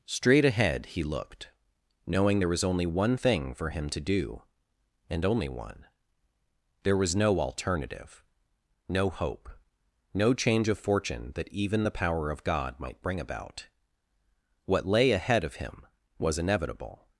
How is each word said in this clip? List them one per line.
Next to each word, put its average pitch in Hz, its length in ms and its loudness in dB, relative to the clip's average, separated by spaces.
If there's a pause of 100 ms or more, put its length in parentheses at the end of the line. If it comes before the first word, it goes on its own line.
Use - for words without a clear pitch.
Straight 139 400 4
ahead 98 420 2
he - 160 -4
looked, 73 460 -6 (580)
knowing 98 340 4
there 90 100 2
was 87 140 0
only 90 240 2
one 98 300 2
thing 80 400 0
for 80 160 -6
him 73 200 -4
to - 100 -6
do. 73 420 -2 (680)
And 82 160 -2
only 95 240 0
one. 57 360 -12 (1000)
There 98 140 2
was 95 180 0
no 104 240 4
alternative. - 840 -4 (640)
No 92 200 0
hope. - 400 -6 (640)
No 107 200 4
change 113 360 2
of 101 100 0
fortune 69 560 -2
that - 140 -6
even 104 360 -2
the 107 80 0
power 82 400 -2
of 73 120 -8
God 69 360 -4
might 64 220 -10
bring 92 180 -2
about. 62 480 -10 (1000)
What 92 220 2
lay 117 240 4
ahead 104 320 2
of 76 120 -6
him - 300 -12 (320)
was 80 220 0
inevitable. 85 680 -4 (120)